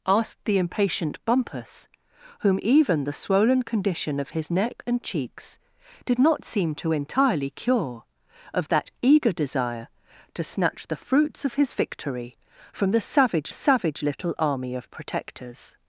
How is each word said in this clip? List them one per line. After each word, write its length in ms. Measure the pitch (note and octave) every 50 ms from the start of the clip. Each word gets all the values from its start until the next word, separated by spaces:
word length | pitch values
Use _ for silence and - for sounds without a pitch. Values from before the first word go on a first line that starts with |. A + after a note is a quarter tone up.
| _
asked 400 | - G3 A3 G#3+ - - _ _
the 120 | A3+ G3+
impatient 640 | F#3+ F3+ F3 - - G3+ F#3+ - - F3+ D3+ - - _
Bumpus, 640 | - A#3+ C4 A#3 - - B2+ A2+ - - - - _ _ _ _ _ _ _ - - - _
whom 180 | - G3+ F#3+ G3
even 420 | - A3 C4 D4+ D4 - E3+ D3 C#3
the 100 | D3 C#3+
swollen 500 | - - - G3 G3 G#3+ A#3+ C4 B3+ A#3+
condition 560 | - - G#3 F#3 G3 E3+ - - D#3+ C#3+ C#3+
of 120 | C#3 -
his 200 | - D#3+ D3+ -
neck 320 | E3+ F3+ G#3 A#3+ - - -
and 180 | - A#3+ A#3+ -
cheeks 560 | - - D#3 B2+ - _ - - - - - _ _ _ _ _ - - - -
did 140 | - B3 B3
not 260 | B3+ D#4+ D#4+ - -
seem 300 | - - G#3 F3+ D#3+ D3+
to 160 | - - D#3+
entirely 580 | D#3+ D3 C#3+ - - C4 C#4 C4 G3 D3 C#3 C#3
cure 540 | _ - - A#3+ B3+ A#3 E3 B2+ A#2+ A2+ - _ _ _ _ _ _ - - - -
of 140 | F3+ E3+ -
that 220 | F3 D#3 - - _ _
eager 300 | - B3+ D4 D4+ - A3
desire 580 | F3+ - D3+ C3+ - C3+ B2 A#2+ A#2+ A#2 A2+ - _ _ _ _ - - - _ _
to 100 | - D#3+
snatch 440 | - - - F#3 D#3+ - - -
the 100 | - D#3
fruits 480 | - - - B3+ C#4+ D#4 - - - -
of 100 | C4 -
his 180 | C#4+ D4 - -
victory 600 | - F3 _ - - - D3 B2+ B2 A#2+ A#2+ _ _ _ _ _ - - -
from 200 | _ - G3+ F#3+
the 80 | G3+ A3+
savage 520 | - - - D4 C4 - - D#3+ - -
savage 520 | - - - - C4 A#3+ - E3 D#3 -
little 320 | D3+ D3 D3 - - F3 -
army 380 | - D#3 D3 C#3 B2+ B2+ B2+ B2
of 140 | B2+ - _
protectors. 840 | - - - - - F3 - - _ - B2+ B2 A#2+ - - - - _ _